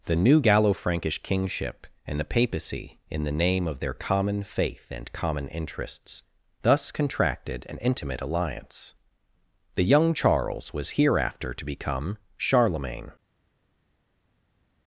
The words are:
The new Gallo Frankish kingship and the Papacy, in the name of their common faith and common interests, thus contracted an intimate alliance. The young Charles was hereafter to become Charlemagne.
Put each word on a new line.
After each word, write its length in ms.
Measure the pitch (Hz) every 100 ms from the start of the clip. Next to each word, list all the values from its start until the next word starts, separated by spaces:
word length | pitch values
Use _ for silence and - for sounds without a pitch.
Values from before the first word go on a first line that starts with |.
The 100 | -
new 260 | 82 101 156
Gallo 340 | 110 104 107
Frankish 480 | 98 90 85 80 -
kingship 640 | - 95 92 - 65 - - _ -
and 120 | 73
the 60 |
Papacy, 720 | 76 117 123 80 - 64 50 - _
in 160 | 78
the 60 | 73
name 360 | 73 87 92 87
of 140 | 71
their 120 | 69
common 500 | - - 98 101 101
faith 440 | 98 - 80 - _
and 200 | 60 58
common 360 | - 82 76 71
interests, 720 | 85 80 - 58 - - - _ _ _ _
thus 280 | 117 143 -
contracted 760 | - 147 - 80 65 - 64 -
an 100 | -
intimate 420 | 123 127 73 64
alliance. 760 | 69 82 85 55 - - - - _ _ _ _ _ _ _
The 80 | -
young 300 | 92 143 165
Charles 600 | 165 113 76 55 52 -
was 180 | 73 71
hereafter 640 | - 147 90 58 - 62
to 120 | 64
become 520 | 69 71 - 65 76 107 _ -
Charlemagne. 760 | - 127 117 80 65 57 52 - _ _ _ _ _ _ _ _ _ _ _ _ _ _ _ _ _